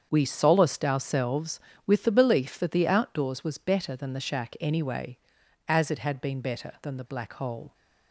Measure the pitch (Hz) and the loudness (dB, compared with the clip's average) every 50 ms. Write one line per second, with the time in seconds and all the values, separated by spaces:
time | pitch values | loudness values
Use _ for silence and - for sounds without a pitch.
0 | _ _ 151 156 139 - - - - 151 170 196 180 147 - - - 143 135 135 | _ _ 2 2 2 0 0 4 6 6 8 8 6 4 2 -2 0 0 0 -2
1 | - - - 135 127 120 131 147 160 160 - - - - - _ _ - 202 208 | -2 -2 0 0 0 0 -2 -4 -4 -6 -12 -14 -16 -20 -20 _ _ 2 2 4
2 | - 233 202 247 254 254 202 139 127 - - - - 165 - 175 175 - 190 208 | 4 4 6 6 6 6 4 2 2 -2 -6 -6 -4 0 0 0 2 4 2 2
3 | 247 - _ 156 139 131 131 - - 160 139 - _ - 190 196 - - 131 127 | 0 -2 _ -4 -4 -4 -4 -6 -6 -6 -6 -4 _ -2 0 0 -2 -6 -8 -8
4 | 147 135 131 131 - - 143 131 117 - - - - 151 151 165 156 135 120 131 | -8 -8 -8 -6 -6 -4 -4 -4 -6 -6 -8 -6 -2 -2 0 0 -2 -2 -4 -6
5 | 131 127 123 _ _ _ _ _ _ _ _ _ _ - 160 160 156 - 156 - | -6 -8 -12 _ _ _ _ _ _ _ _ _ _ 0 2 2 2 0 -4 -4
6 | - 147 139 131 - 139 135 135 120 135 120 - - - - _ - 147 135 127 | -2 -4 -4 -4 -4 -6 -6 -4 -4 -6 -6 -6 -8 -14 -14 _ -10 -8 -8 -8
7 | 123 _ 139 127 113 - - - 143 123 117 117 143 143 _ _ _ _ _ _ | -10 _ -8 -8 -8 -10 -8 -6 -6 -6 -6 -8 -12 -16 _ _ _ _ _ _
8 | _ _ | _ _